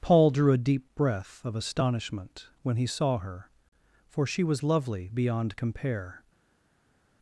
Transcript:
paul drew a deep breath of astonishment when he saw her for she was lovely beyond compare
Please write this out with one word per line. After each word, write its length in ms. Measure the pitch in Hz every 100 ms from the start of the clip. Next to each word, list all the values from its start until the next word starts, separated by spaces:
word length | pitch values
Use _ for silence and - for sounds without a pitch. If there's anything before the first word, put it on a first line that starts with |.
paul 300 | - 170 156
drew 200 | 135 143
a 60 | 131
deep 260 | 123 135 -
breath 460 | - 139 98 - -
of 120 | 120
astonishment 920 | 110 - - 131 120 - 104 92 - - _
when 120 | 135
he 120 | 117 123
saw 320 | - 143 123
her 320 | 95 90 - _ _ _ _ _ _
for 180 | -
she 180 | 139 -
was 200 | 170 143
lovely 480 | 147 160 127 101 92
beyond 460 | 117 123 117 113 -
compare 680 | 120 - 139 110 90 - _ _ _ _ _ _ _ _ _ _